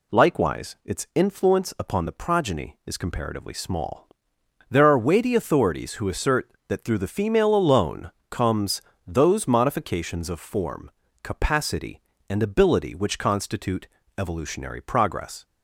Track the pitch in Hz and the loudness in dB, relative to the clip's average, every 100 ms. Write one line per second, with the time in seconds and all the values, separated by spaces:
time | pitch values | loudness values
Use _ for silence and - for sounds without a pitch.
0 | _ 104 160 - 82 - - - - 101 | _ 4 4 4 0 -2 -10 -14 -8 -8
1 | - 151 196 - 190 190 190 - - 196 | -2 0 0 2 2 2 0 -10 -4 -2
2 | 170 - - 170 123 78 62 _ - - | -2 -6 -2 -2 -2 -6 -8 _ -12 -6
3 | 90 - 71 67 62 - - 87 60 - | -6 -6 -8 -8 -12 -12 -6 -6 -6 -10
4 | _ _ _ _ _ _ _ 131 151 139 | _ _ _ _ _ _ _ 4 6 6
5 | 113 202 247 233 - 147 98 69 60 - | 4 2 2 -2 2 2 2 0 -10 -6
6 | 98 - 139 127 - _ _ 98 - 107 | -4 -2 0 0 -2 _ _ -6 -2 -2
7 | 92 - 214 226 214 208 170 131 80 50 | -2 -2 0 2 4 4 6 4 4 -4
8 | - _ _ - 120 107 101 - _ _ | -14 _ _ 0 0 2 -2 -6 _ _
9 | - 90 160 208 175 117 127 160 - 87 | -2 2 4 2 2 2 2 -2 -4 -6
10 | 82 85 82 85 - 107 82 50 - _ | -4 -6 -6 -8 -6 -4 -4 -8 -16 _
11 | _ _ - - - 151 - 80 57 - | _ _ -12 -2 0 0 -2 -6 -8 -14
12 | _ _ _ 101 107 101 190 101 67 71 | _ _ _ -2 0 4 4 4 0 -6
13 | 101 - 110 101 - 110 - 92 - _ | -6 -2 -2 -2 -4 -6 -4 -6 -8 _
14 | _ - 90 82 76 - 65 60 - 127 | _ -8 -6 -6 -8 -8 -10 -10 -4 0
15 | 104 - - - _ _ | 0 -2 -12 -18 _ _